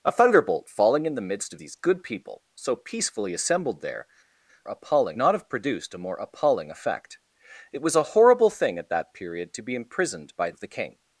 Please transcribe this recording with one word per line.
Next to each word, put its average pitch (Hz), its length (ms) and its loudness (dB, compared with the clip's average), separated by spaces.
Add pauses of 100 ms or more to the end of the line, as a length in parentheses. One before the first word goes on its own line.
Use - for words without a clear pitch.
A - 80 2
thunderbolt 202 560 4
falling 131 380 2
in 156 80 -2
the 123 80 -6
midst 98 320 -6
of 80 60 -18
these 78 180 -16
good 180 280 -2
people, - 400 -12 (120)
so - 180 -4
peacefully - 600 -6
assembled 143 480 -2
there, 62 260 -10 (580)
appalling 107 540 -2
not 151 200 2
have - 120 -12
produced 120 460 -6
a 90 40 -14
more 90 180 -8
appalling 98 540 -2
effect. - 500 -8 (520)
It 139 80 -10
was 151 140 -2
a 160 80 4
horrible 220 480 6
thing 117 260 -2
at 85 140 -10
that 85 240 -2
period 87 400 -8
to 113 80 -12
be 123 140 -8
imprisoned 120 600 -6
by 85 140 -2
of 85 100 -20
the 101 80 -12
king. - 300 -10 (220)